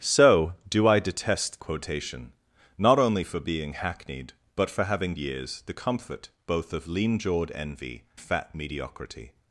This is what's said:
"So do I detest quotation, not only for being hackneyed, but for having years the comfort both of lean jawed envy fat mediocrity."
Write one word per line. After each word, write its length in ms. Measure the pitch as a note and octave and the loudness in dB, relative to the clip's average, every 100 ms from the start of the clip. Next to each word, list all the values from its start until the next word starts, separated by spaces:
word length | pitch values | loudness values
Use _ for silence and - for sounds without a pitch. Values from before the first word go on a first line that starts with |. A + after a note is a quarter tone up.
"So 520 | - - C#3+ F#2 D#2+ - - | 2 8 8 8 4 -4 -2
do 200 | G#2 A2 | 4 6
I 120 | G#2+ | 6
detest 640 | F#2+ - - G2 - - | 2 -4 -2 -2 -2 -8
quotation, 720 | - D#2 D#2+ D2+ - B1+ B1 _ _ _ _ - | -8 -8 -4 -6 -6 -12 -16 _ _ _ _ 2
not 220 | A2+ C#3 | 6 6
only 240 | B2 G2+ | 6 2
for 160 | E2 F2 | -2 -4
being 360 | D#2+ D#2+ D2 | -2 -4 -4
hackneyed, 580 | D2 F#2 F2+ - C2 B1+ _ _ - | -6 -8 -8 -12 -12 -12 _ _ -2
but 120 | F#2+ | -2
for 140 | - | 0
having 320 | F#2+ G2 F2+ D#2+ | -2 0 -2 -4
years 460 | C#2 C2 C2 - | -4 -6 -8 -12
the 80 | - | -12
comfort 580 | E2+ - B2 - C#2+ - _ | -6 -4 -4 -6 -12 -14 _
both 300 | - E2+ E2 | -4 -4 -2
of 120 | E2 E2 | -8 -4
lean 320 | F2+ A2 A2 | -2 0 0
jawed 320 | F#2+ E2+ E2 | 0 -2 -2
envy 500 | - D2+ C#2+ B1+ A#1 _ - | -6 -10 -10 -12 -12 _ -20
fat 360 | - E2+ - | -4 -4 -4
mediocrity." 800 | D#2+ D2 D2 C2 - C2+ - A1+ _ _ | -10 -8 -8 -8 -12 -14 -14 -18 _ _